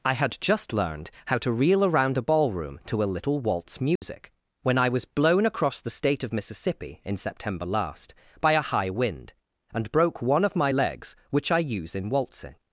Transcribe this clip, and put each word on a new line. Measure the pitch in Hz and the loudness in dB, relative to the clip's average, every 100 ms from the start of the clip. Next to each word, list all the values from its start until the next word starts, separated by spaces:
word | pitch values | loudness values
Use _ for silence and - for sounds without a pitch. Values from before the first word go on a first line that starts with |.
I | 131 | 0
had | 123 135 - | 0 -2 0
just | - 214 - | 0 0 0
learned | 110 87 76 78 - - | -2 -2 -4 -12 -14 -2
how | 123 | -2
to | 131 | 0
reel | 117 147 196 | 2 4 4
around | 196 156 131 131 | 4 4 2 0
a | |
ballroom | 117 156 139 92 73 69 - | 2 2 2 0 -6 -10 -4
to | 110 | 0
a | 101 | 0
little | 90 139 147 | 0 -2 -2
waltz | 113 87 - - | 0 -2 -4 -4
music, | 131 175 - - - _ _ _ | 0 0 -4 -12 -18 _ _ _
when | 131 127 | 0 2
I | 127 | 2
was | 123 | 0
blown | - - 156 185 | -2 2 4 4
across | 220 - 143 - | 2 0 -2 -2
the | - | -6
State | - 143 143 | -2 0 0
of | 117 | -2
Mississippi | 113 - 104 190 - 71 - | -4 -4 -4 -4 -4 -10 -10
in | - 98 | -6 -4
September | - - 107 90 87 | -4 -6 -4 -2 0
last | 107 85 - - - - - | -2 -2 -6 -12 -14 -20 -2
by | 156 | 2
a | 156 | 2
high | 143 113 95 | 2 -2 0
wind, | 95 120 71 58 _ _ _ _ | 0 -2 -2 -14 _ _ _ _
and | 113 107 | -4 0
broke | 151 170 - | 2 2 2
one | 123 147 | 2 4
of | 196 | 2
my | 180 139 | 2 2
legs | 135 107 65 - - _ | 2 0 -2 -10 -12 _
which | 143 - | -2 2
I | 170 | 0
use | 156 104 80 | 0 -4 -4
in | 98 101 | -4 -2
waltzing. | 139 131 - 71 69 _ | -2 -4 -10 -14 -18 _